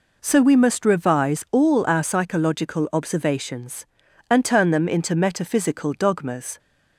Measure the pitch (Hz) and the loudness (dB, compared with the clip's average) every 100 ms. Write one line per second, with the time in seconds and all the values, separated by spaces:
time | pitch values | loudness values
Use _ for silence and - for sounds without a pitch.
0 | _ _ - 285 262 269 247 - 214 190 | _ _ 0 4 6 6 4 2 0 2
1 | 180 156 139 151 - 247 311 269 - 165 | 2 2 2 -2 -2 2 2 2 2 0
2 | 151 185 180 170 160 156 156 165 151 160 | 0 -4 -2 -2 -2 -2 -6 -4 -2 -4
3 | 151 175 156 139 - 123 123 - - _ | -4 -4 -2 -4 -6 -12 -12 -16 -18 _
4 | _ _ _ 247 - 240 180 156 170 170 | _ _ _ 0 2 2 4 2 0 -2
5 | - 170 190 - 180 226 170 - 151 139 | -2 0 0 -2 -4 -2 -2 -4 -6 -2
6 | 196 190 135 123 - - _ _ _ | -2 -2 -8 -10 -12 -16 _ _ _